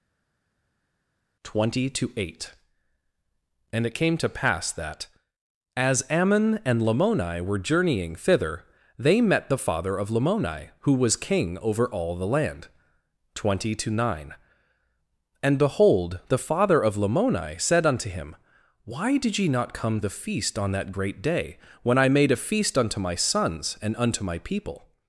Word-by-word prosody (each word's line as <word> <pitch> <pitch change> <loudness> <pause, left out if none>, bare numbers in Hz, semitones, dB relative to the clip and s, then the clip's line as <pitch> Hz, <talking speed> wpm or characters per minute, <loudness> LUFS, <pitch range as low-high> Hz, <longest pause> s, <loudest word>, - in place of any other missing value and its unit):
Twenty 115 +5 -1
to 125 -2 -3
eight 95 -7 -7 1.2
And 115 +1 0
it - - -7
came 165 0 +2
to 120 - 0
pass - - 0
that - - -9 0.7
as 130 +1 +3
Ammon 210 +6 +3
and 115 -2 +2
Lamoni 110 - +1
were 100 +3 -3
journeying 125 - 0
thither, - - +1 0.3
they 175 +11 +5
met 220 -5 +3
the 135 -2 +1
father 95 -5 -2
of 105 0 -4
Lamoni, 150 - -1
who 145 - +3
was 125 -5 +4
king 170 - -2
over 115 +2 0
all 85 0 -5
the 95 +1 -4
land. - - -2 0.7
Twenty 105 +2 -2
to 115 - -3
nine 105 -10 -3 1.1
And 140 +1 +3
behold, 140 - +4
the 130 - +1
father 185 +4 +3
of 110 -1 +1
Lamoni 105 - 0
said 170 -2 +4
unto 120 -6 +1
him: 90 -1 -11 0.5
Why 250 +10 -1
did 230 -5 -1
ye 195 - +2
not 125 -5 -1
come 110 -2 -3
the 105 -1 -3
feast 185 - -4
on 100 -2 -2
that 95 0 -4
great 95 0 -6
day - - -2 0.3
when 120 +2 +3
I 135 0 +6
made 145 +1 +5
a - - +4
feast 210 -7 0
unto 115 -4 +1
my 90 -2 -3
sons, 80 -3 0
and 110 +1 -4
unto 115 -2 0
my 85 -3 -5
people? 200 - -8
120 Hz, 155 wpm, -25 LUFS, 100-160 Hz, 1.2 s, I